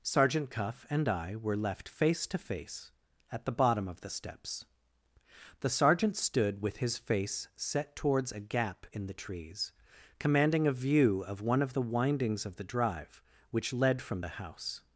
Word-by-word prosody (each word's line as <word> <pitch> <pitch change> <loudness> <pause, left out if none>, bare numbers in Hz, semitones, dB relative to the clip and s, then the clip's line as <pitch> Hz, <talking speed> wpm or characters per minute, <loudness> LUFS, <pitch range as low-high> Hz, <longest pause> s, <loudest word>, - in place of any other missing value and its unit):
Sergeant 140 0 +4
Cuff 115 -1 -5
and 145 -3 +2
I 95 +1 -2
were 110 -2 -2
left 105 -3 -3
face 160 +1 +2
to - - -2
face, - - -8 0.4
at - - -6
the - - -2
bottom 115 -5 +3
of 90 - -10
the - - -11
steps. - - -7 1.0
The - - 0
Sergeant 175 +8 +5
stood 100 -1 +1
with 105 0 -2
his 120 -1 0
face 100 -3 -2
set 145 0 -3
towards 135 -3 +2
a 105 - -9
gap 105 -2 -2
in 100 -3 -6
the 95 - -8
trees, 95 +2 -6 0.4
commanding 150 +2 +4
a 145 - +5
view 130 -6 +4
of 100 0 -7
one 120 +5 +3
of 130 -2 -1
the 135 - +1
windings 120 -3 +1
of 95 -3 -8
the 100 - -8
drive 95 - -2 0.3
which 115 +3 -1
led 130 0 +3
from 90 - -5
the 90 - -5
house. - - -7
115 Hz, 175 wpm, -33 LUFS, 100-140 Hz, 1.0 s, Sergeant